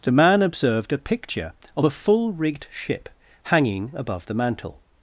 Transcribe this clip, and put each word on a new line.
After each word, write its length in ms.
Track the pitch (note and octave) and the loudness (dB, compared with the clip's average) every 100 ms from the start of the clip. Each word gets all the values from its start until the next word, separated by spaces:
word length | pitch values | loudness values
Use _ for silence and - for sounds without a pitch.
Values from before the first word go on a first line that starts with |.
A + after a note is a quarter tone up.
The 80 | - | 4
man 300 | B2+ E3 G3+ | 6 6 6
observed 500 | F#3+ - B2+ A2+ G#2+ | 2 2 0 0 -2
a 60 | C#3 | -6
picture 560 | - A#3+ - - E2 - - - | -2 -6 -4 -8 -8 -12 -10 0
of 80 | |
a 80 | D3 | 0
full 400 | - - A3 A#3 | 0 2 2 2
rigged 380 | E3+ D#3 D3 - | -2 -4 -4 -14
ship 380 | - - G#2+ - _ _ _ | -12 -6 -8 -8 _ _ _
hanging 460 | - E3 C3 G2 A2+ | 0 2 2 -2 -6
above 320 | D3+ A#2 F2+ - | -8 -6 -8 -4
the 80 | |
mantel. 440 | A2 B2 A2+ F#2 - _ _ | -2 -2 -2 -10 -14 _ _